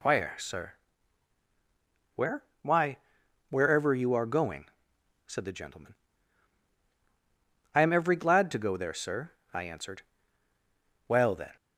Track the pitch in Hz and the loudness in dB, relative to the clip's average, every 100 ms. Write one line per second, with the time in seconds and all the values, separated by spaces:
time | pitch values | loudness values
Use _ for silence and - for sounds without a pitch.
0 | 139 139 78 - - 95 85 _ _ _ | 2 0 0 -10 -10 -10 -10 _ _ _
1 | _ _ _ _ _ _ _ _ _ _ | _ _ _ _ _ _ _ _ _ _
2 | _ - 135 285 _ _ 139 165 147 131 | _ -4 -4 -4 _ _ 0 2 2 -4
3 | _ _ _ _ _ 135 143 151 147 127 | _ _ _ _ _ 2 4 4 4 2
4 | 123 120 113 147 131 71 - _ _ _ | 2 0 0 0 -2 -4 -14 _ _ _
5 | _ _ - - 95 90 73 - 76 - | _ _ -10 -8 -8 -10 -14 -16 -20 -20
6 | _ _ _ _ _ _ _ _ _ _ | _ _ _ _ _ _ _ _ _ _
7 | _ _ _ _ _ _ _ 151 160 170 | _ _ _ _ _ _ _ 2 4 4
8 | 170 170 165 185 185 117 107 92 87 - | 2 0 4 4 2 -2 -2 -4 -6 -8
9 | - 101 160 _ _ 90 87 82 - 95 | -8 -8 -8 _ _ -10 -10 -12 -14 -14
10 | _ _ _ _ _ _ _ _ _ _ | _ _ _ _ _ _ _ _ _ _
11 | _ 120 120 87 71 - _ | _ 4 4 0 -8 -16 _